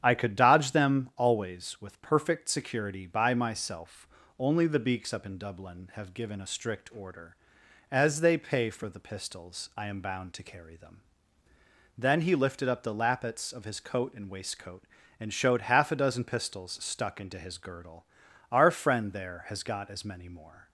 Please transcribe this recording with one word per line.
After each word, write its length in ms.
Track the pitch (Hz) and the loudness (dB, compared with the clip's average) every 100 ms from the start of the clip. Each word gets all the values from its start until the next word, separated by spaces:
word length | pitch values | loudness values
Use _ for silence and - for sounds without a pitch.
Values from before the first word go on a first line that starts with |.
I 120 | 127 | 4
could 200 | 120 113 | 4 0
dodge 360 | 101 123 156 135 | 6 8 8 6
them 380 | 156 139 139 131 | 4 4 2 0
always 640 | - 120 113 92 90 - - | 0 2 2 -2 -10 -14 -12
with 220 | 101 _ | -14 _
perfect 480 | - 151 151 165 - | 2 2 2 -2 -2
security 560 | 147 - 120 101 95 | -4 -4 -4 -4 -8
by 300 | 92 107 117 | -4 2 4
myself, 720 | 123 117 110 - 85 85 - - - _ - | 4 0 -4 -8 -8 -12 -20 -20 -20 _ -4
only 260 | 131 165 | 2 4
the 140 | 170 147 | 4 2
beaks 340 | 123 120 - | 2 -2 -2
up 140 | 110 104 | -8 -8
in 100 | 95 | -10
Dublin 520 | 101 90 95 87 92 | -10 -10 -14 -14 -14
have 220 | - 98 | -12 -12
given 260 | 92 113 101 | -8 -6 -8
a 60 | 95 | -8
strict 440 | - 117 104 - | -6 -4 -6 -8
order. 420 | 113 95 87 85 _ _ _ _ - _ | -14 -14 -16 -20 _ _ _ _ -20 _
As 300 | 135 151 147 | 2 4 4
they 160 | 170 165 | 4 4
pay 320 | - 135 113 | 0 0 0
for 180 | - 107 | -4 -12
the 120 | 95 | -12
pistols, 680 | - 104 - 95 87 90 - - | -12 -10 -10 -12 -14 -14 -12 -8
I 120 | 104 | -6
am 120 | 98 | -6
bound 320 | 95 92 92 | -6 -8 -10
to 100 | - | -14
carry 340 | - 90 80 82 | -16 -16 -18 -20
them." 200 | 82 95 _ _ _ _ _ _ _ _ _ - | -20 -20 _ _ _ _ _ _ _ _ _ 0
Then 240 | 127 156 | 2 4
he 120 | 165 | 4
lifted 360 | 165 131 - 127 | 4 4 2 -2
up 140 | 123 | 0
the 100 | 117 | -2
lappets 580 | 107 117 127 120 113 - | 0 0 0 -4 -6 -10
of 140 | 123 107 | -10 -10
his 160 | 104 | -10
coat 320 | - 127 127 110 | -4 -2 -2 -8
and 140 | 98 | -12
waistcoat, 560 | 95 95 - 90 92 _ - _ _ | -10 -10 -12 -14 -18 _ -20 _ _
and 140 | 107 | -8
showed 280 | - 131 123 | 2 2 2
half 300 | 110 127 143 | 6 6 6
a 60 | 143 | 2
dozen 260 | 135 120 | 0 0
pistols 540 | 120 117 - 101 90 - | -4 -4 -4 -10 -12 -10
stuck 400 | - - 104 - | -8 -4 -6 -6
into 180 | 98 95 | -12 -10
his 200 | 87 87 | -12 -12
girdle. 480 | - 85 85 82 _ _ - - _ | -12 -14 -16 -20 _ _ -20 -20 _
"Our 180 | 120 165 | 6 6
friend 400 | - 151 120 104 | 6 2 2 0
there 320 | 98 92 87 - | -6 -8 -10 -10
has 160 | 104 | -8
got 260 | - 104 101 | -6 -6 -6
as 160 | 98 104 | -10 -12
many 240 | 90 87 | -12 -14
more." 380 | 87 78 - - | -16 -18 -20 -20